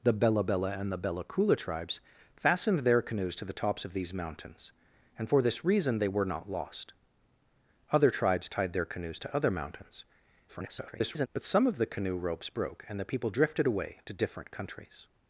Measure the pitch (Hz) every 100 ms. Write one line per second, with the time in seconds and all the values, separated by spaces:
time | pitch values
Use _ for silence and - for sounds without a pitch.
0 | 123 107 113 107 95 92 95 98 98 92
1 | 95 87 - - 214 139 - 82 87 -
2 | _ - - _ 147 180 220 175 123 120
3 | - 107 92 - 95 - 107 101 95 95
4 | 87 92 82 78 - - - _ _ _
5 | _ - 113 143 120 - 165 208 143 110
6 | 101 101 95 80 92 92 73 - - _
7 | _ _ _ _ _ _ _ _ _ 151
8 | 143 - 98 92 - - 92 90 85 -
9 | 85 80 - 143 143 90 73 - - -
10 | - _ _ _ _ - 95 - - -
11 | 107 147 135 - - 202 262 147 113 -
12 | 95 90 87 82 - - 80 - - 101
13 | 98 127 117 104 151 - 135 101 80 -
14 | - 95 107 - - - 95 - - -
15 | - _